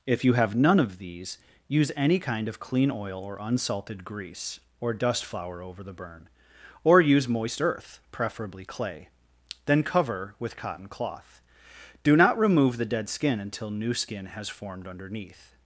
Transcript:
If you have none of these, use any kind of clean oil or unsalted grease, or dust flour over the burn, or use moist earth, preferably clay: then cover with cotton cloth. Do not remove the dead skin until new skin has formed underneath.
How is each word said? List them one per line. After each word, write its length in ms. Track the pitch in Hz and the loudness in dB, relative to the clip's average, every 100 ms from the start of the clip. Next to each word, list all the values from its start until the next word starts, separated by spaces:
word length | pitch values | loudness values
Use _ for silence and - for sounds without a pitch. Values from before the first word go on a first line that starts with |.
| - | 0
If 160 | 120 | 2
you 100 | 127 | 4
have 220 | 117 110 | 4 2
none 240 | 113 151 196 | 4 4 6
of 180 | 117 92 | 2 -4
these, 400 | 92 87 92 - _ _ _ | -12 -12 -12 -16 _ _ _
use 240 | 147 143 | 0 0
any 220 | 147 139 180 | 0 2 2
kind 300 | 160 110 110 | 0 -4 -4
of 120 | 107 | -8
clean 300 | - 127 139 | -2 2 2
oil 320 | 113 101 95 | 0 -6 -8
or 160 | 98 98 | -8 -8
unsalted 640 | 107 123 - 101 - 101 | -2 -2 0 -4 -6 -12
grease, 560 | 90 104 92 - - - _ _ | -10 -10 -10 -12 -12 -14 _ _
or 140 | 117 | -4
dust 300 | 107 123 120 | 0 0 0
flour 380 | - 101 87 87 | -4 -8 -8 -10
over 220 | 92 90 | -12 -12
the 100 | 95 | -14
burn, 340 | 90 90 82 - _ _ - - - | -12 -14 -16 -20 _ _ -20 -20 0
or 160 | 160 180 | 8 8
use 280 | 151 139 127 | 8 4 4
moist 340 | 117 113 - | -2 -2 -2
earth, 380 | 165 - - - _ | -2 -2 -12 -20 _
preferably 540 | - 113 - 107 95 | -4 -4 -4 -10 -12
clay: 440 | 92 - 107 80 - _ _ _ _ - - | -14 -6 -6 -8 -18 _ _ _ _ -10 2
then 160 | 147 | 2
cover 500 | 147 180 135 98 101 - | 4 0 0 -6 -8 -8
with 180 | 117 - | -8 -6
cotton 300 | 107 80 98 | -10 -10 -14
cloth. 560 | - 113 80 - - _ _ - - - _ | -8 -8 -8 -18 -20 _ _ -20 -20 -20 _
Do 120 | 147 | 4
not 200 | 156 196 | 6 6
remove 420 | 233 214 165 135 120 | 4 4 6 4 2
the 80 | |
dead 240 | 113 117 104 | -2 -2 -4
skin 300 | - 147 110 | -2 -2 0
until 300 | 101 - 107 | -4 -8 -6
new 240 | 104 113 | -4 -4
skin 320 | 117 - 104 | -4 -6 -8
has 240 | 95 107 101 | -10 -10 -12
formed 380 | - 101 92 92 | -10 -12 -10 -12
underneath. 640 | 90 95 107 92 101 - _ | -12 -10 -10 -12 -18 -20 _